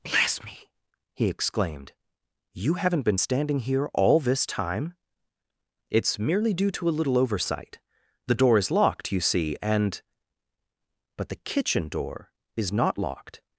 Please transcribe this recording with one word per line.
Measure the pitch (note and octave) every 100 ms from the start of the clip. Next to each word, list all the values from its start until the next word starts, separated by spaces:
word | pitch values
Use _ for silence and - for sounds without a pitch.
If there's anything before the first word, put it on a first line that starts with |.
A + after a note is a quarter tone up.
"Bless | - - - -
me!" | - - - _ _ _ _
he | - G#2+
exclaimed. | - - A2+ F2+ C#2+ C#2 _ _ _ _ _ _
"You | F2+ G#2+
haven't | F3 F3+ E3+
been | A#2 F#2+
standing | - B2+ D3 C#3+
here | A#2+ C3 C#3+
all | - G2 D#3
this | B2+ C3
time?" | - - E2+ F#2 D#3+ - _ _ _ _ _ _ _ _ _
"It's | A2 - -
merely | A2+ F#3+ A3
due | F3 G3
to | - E3+
a |
little | D#3 D3 B2+
oversight. | B2+ G2 - D2 - - _ _ _ _ -
The |
door | A#2+ B2+ A2
is | F#2+
locked, | F#3 E3 - -
you | F#2
see, | - F#2+ D#2 D2
and" | G#2+ G#2+ G#2 - _ _ _ _ _ _ _ _ _ _ _ -
"But | G2
the | -
kitchen | - - - G#2 D2+
door | D#2+ C#2 C2 - _ _
is | - F#2+
not | G#2 D#3+ -
locked." | D#2+ C2 - - _